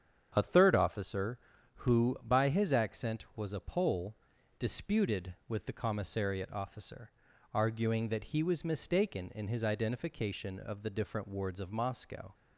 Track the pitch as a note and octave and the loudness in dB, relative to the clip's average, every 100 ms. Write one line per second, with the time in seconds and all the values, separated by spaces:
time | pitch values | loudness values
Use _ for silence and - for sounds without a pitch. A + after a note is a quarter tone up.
0 | _ _ _ - - F3 F#3+ A2+ F2 - | _ _ _ -2 4 6 8 6 2 0
1 | F#2+ G2 G2+ B2 _ - _ - B2 A#2 | -4 -2 -4 -6 _ -20 _ -4 4 4
2 | A#2+ C3+ A#2 B2+ C#3 E3 G3 B2+ A2 - | 4 0 0 2 4 2 2 2 2 -2
3 | A#2 A2 - - G2+ G2+ - - F#3 F#2 | -4 -4 -8 -6 -4 -4 -4 0 2 0
4 | F#2+ - _ _ _ _ A#2 - - G#3+ | -4 -10 _ _ _ _ -4 -2 0 0
5 | E3 G2 F2+ - - A2 - - A#2 G#2 | 2 0 -4 -14 -6 -4 -4 -4 -2 -2
6 | F#2+ A2+ G2+ F#2+ F#2+ G2+ G2 - - - | -2 0 0 -2 -4 -6 -6 -10 -14 -14
7 | A2+ _ _ _ _ G#2+ A2 A2+ A2+ A2+ | -18 _ _ _ _ 2 2 2 2 2
8 | A2+ A2 - D3+ E3 E3 E3 D#3 - F3+ | 0 -2 -2 0 2 0 0 -2 2 2
9 | G#3+ G2 F2+ - G#2+ A#2 A2 G#2+ A2 B2 | 2 -2 -8 -6 -2 0 0 0 0 -2
10 | - - G#2+ G2 G2 F#2+ - G2+ G#2+ G2+ | -6 -4 -4 -2 -6 -6 -8 -6 -4 -4
11 | G#2 A2 G2+ G2 F#2+ F#2 F#2 A2 B2 B2+ | -4 -4 -4 -4 -4 -4 -6 -2 -2 -4
12 | - - - - _ | -10 -12 -14 -18 _